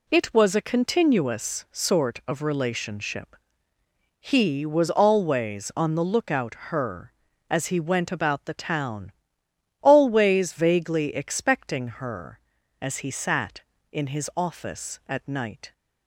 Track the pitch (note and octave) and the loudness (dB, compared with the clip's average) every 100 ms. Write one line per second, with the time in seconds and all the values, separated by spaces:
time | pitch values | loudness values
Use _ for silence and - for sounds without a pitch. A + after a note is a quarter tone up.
0 | _ E4 - A3+ G#3 G#3 - B3 B3 F4 | _ 0 4 4 4 2 0 0 2 2
1 | D#4+ A3+ C3 A2 - - - - - F3+ | 4 4 2 -4 -6 -10 -12 -8 0 2
2 | B2+ - - C#3 D3+ C#3+ B2 A#2 - G#2+ | 2 -4 -8 -4 -2 -2 -2 -4 -8 -8
3 | - G#2 G#2+ _ _ _ _ _ _ _ | -8 -10 -12 _ _ _ _ _ _ _
4 | _ _ - C4+ G3 C#3 D3+ D#3 E3 - | _ _ 0 2 2 0 -2 0 2 4
5 | G#3 G#3+ E3+ C3 A2 G2+ - - D#3+ D#3+ | 4 4 2 0 -2 -6 -8 -2 -2 0
6 | F3 A3+ - C#3+ A#2 - - D#3+ A#2+ F2+ | 0 -2 0 -4 -4 -10 -6 -4 -4 -6
7 | - _ _ _ _ E3 - F3+ D#3 F3+ | -14 _ _ _ _ -2 0 -4 0 -2
8 | E3+ E3+ D#3 C#3+ - D#3 - D#3+ C3+ G#2+ | -2 -2 -2 -2 -6 -10 -6 -4 -4 -8
9 | F#2+ _ _ _ _ _ _ _ C4+ D4 | -12 _ _ _ _ _ _ _ 8 8
10 | C4+ A3 G#3 F#3+ F3+ - E3 F3 E3 D#3+ | 8 4 4 4 0 2 4 4 0 -2
11 | D3 C3 - - - C4 - C#3+ A#2+ A2 | -2 -6 -6 -2 0 0 -2 -6 -6 -8
12 | B2+ G#2 D#2 A#2 _ _ _ _ C3 - | -10 -8 -12 -18 _ _ _ _ -8 -6
13 | C3+ - - D3+ G#2 - _ _ _ D#3 | -8 -6 -2 -2 -2 -12 _ _ _ -6
14 | C#3 D3 C#3 - F3 - G#2+ E2 - - | -4 -6 -6 -4 -6 -6 -12 -10 -14 -14
15 | - C3+ - C#3 A2+ F#2+ - _ _ _ | -8 -8 -6 -8 -8 -10 -20 _ _ _